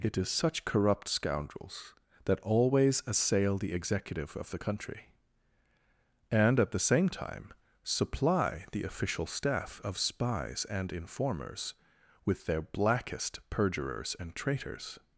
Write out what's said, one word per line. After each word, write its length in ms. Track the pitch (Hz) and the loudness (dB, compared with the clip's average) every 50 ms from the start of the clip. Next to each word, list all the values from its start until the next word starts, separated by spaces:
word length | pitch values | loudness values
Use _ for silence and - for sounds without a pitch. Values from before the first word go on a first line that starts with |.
It 160 | - 107 - | -2 0 0
is 120 | 95 92 - | 0 0 0
such 360 | - - - 160 - - - | 0 0 0 0 0 -2 -6
corrupt 420 | - - 107 101 104 101 - - | 2 2 4 6 6 4 2 0
scoundrels 840 | - - - - 80 71 73 73 - - - - - - - - - - _ _ _ _ _ - | -4 -4 -2 -2 -2 -2 -2 -4 -6 -10 -16 -16 -14 -16 -16 -16 -18 -20 _ _ _ _ _ 0
that 140 | - 95 - | 0 0 0
always 600 | - 101 110 113 123 127 135 135 135 135 131 - - | 2 2 4 4 6 6 6 6 6 6 4 2 -2
assail 500 | - 101 - - - 110 98 98 101 98 | 0 0 0 2 4 4 4 4 4 2
the 160 | 95 - 92 87 | 0 -2 -2 -2
executive 600 | 90 85 - 107 92 - - 82 78 73 - - | -4 -2 -2 -2 -2 -2 -4 -6 -6 -6 -6 -6
of 140 | - 87 - | -10 -8 -6
the 100 | - 87 | -8 -6
country, 540 | - 104 104 104 - - - - - _ _ _ _ _ _ _ _ _ _ _ _ _ _ _ _ _ _ _ _ _ _ _ _ _ | -4 -4 -4 -4 -6 -10 -12 -12 -16 _ _ _ _ _ _ _ _ _ _ _ _ _ _ _ _ _ _ _ _ _ _ _ _ _
and 280 | 117 110 107 113 135 127 | 4 6 6 6 6 4
at 120 | 104 - | 4 2
the 80 | - 95 | 2 0
same 280 | - - 120 147 190 | 2 4 4 4 4
time 460 | 180 - - - - - 50 - - - _ _ _ _ _ _ | 2 0 -4 -8 -8 -8 -12 -14 -16 -20 _ _ _ _ _ _
supply 840 | - - - - - - - 131 156 185 175 110 - - 78 - - | -4 0 0 0 0 0 2 2 4 4 4 2 0 -2 -6 -12 -6
the 120 | - 104 - | -6 -6 -6
official 440 | 95 - - - - - - 82 | -6 -4 -4 -2 -2 -2 -4 -4
staff 520 | - - - - 139 135 95 - - - - - | -4 -4 -2 0 0 0 0 -4 -6 -12 -8 -8
of 140 | 104 92 | -6 -4
spies 680 | - - - - _ 120 123 117 85 67 55 - - - | -2 -2 -2 -2 _ -2 0 0 -2 -4 -4 -6 -6 -6
and 260 | - 104 95 95 90 | -4 -2 -4 -2 -2
informers 840 | - 87 85 - - - 127 139 104 73 64 - - - - - - _ _ _ _ _ _ _ _ _ _ | -4 -6 -8 -8 -4 -2 -2 -2 -2 -4 -6 -8 -8 -8 -8 -8 -10 _ _ _ _ _ _ _ _ _ _
with 220 | - 92 - - | 0 0 0 0
their 140 | - 80 80 | -2 -2 -2
blackest 880 | 78 - - - 101 107 120 120 - - - - - - - - _ _ | -2 -4 0 2 4 4 4 2 -2 -6 -8 -6 -6 -8 -8 -12 _ _
perjurers 640 | - - 104 95 90 - 69 67 60 55 - - - - | 0 2 2 2 2 -2 -4 -4 -6 -6 -6 -8 -8 -8
and 160 | 82 85 - | -8 -10 -10
traitors. 680 | - - 139 139 - - - - - - - - - _ _ _ | -6 -4 -2 -2 -2 -4 -8 -10 -10 -12 -14 -14 -18 _ _ _